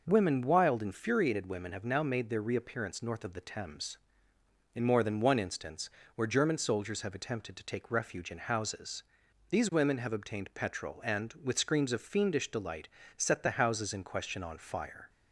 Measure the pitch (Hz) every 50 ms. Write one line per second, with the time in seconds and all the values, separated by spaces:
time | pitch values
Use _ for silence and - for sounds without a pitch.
0 | _ 160 185 220 202 170 139 131 123 131 170 185 185 156 123 110 110 101 92 -
1 | - 220 240 226 185 135 107 101 92 92 92 87 90 90 95 98 101 120 127 143
2 | 156 143 127 123 123 110 117 110 104 113 123 117 - - - - 107 95 - -
3 | 117 113 117 113 - 98 87 90 - - - 107 98 80 76 73 - - - -
4 | _ _ _ _ _ _ _ _ _ _ _ _ _ _ _ 117 120 123 123 120
5 | 107 107 107 107 113 131 135 117 98 87 - - - 80 80 - - - - -
6 | - - _ - 113 113 104 135 147 160 160 - - - 113 104 101 104 107 -
7 | - 101 95 95 - - 117 110 - - 95 - - - - 98 - - 117 113
8 | 113 - - 90 85 - - - - - 120 110 110 - - - - - - -
9 | - _ _ _ _ _ _ _ _ _ - - 247 190 170 160 143 143 139 123
10 | 120 120 110 104 - - 113 101 95 - _ - 107 98 - - - 73 - -
11 | - 117 107 101 110 113 - - - 127 120 - - - 156 151 143 127 120 110
12 | - - - 202 208 202 165 135 - - - 113 95 85 80 80 - - _ -
13 | - - - - - - 151 - - 131 - - 127 117 113 107 107 95 - 98
14 | 92 - - 98 - - - 98 90 82 80 78 - - - 87 76 71 - -
15 | - - _ _ _ _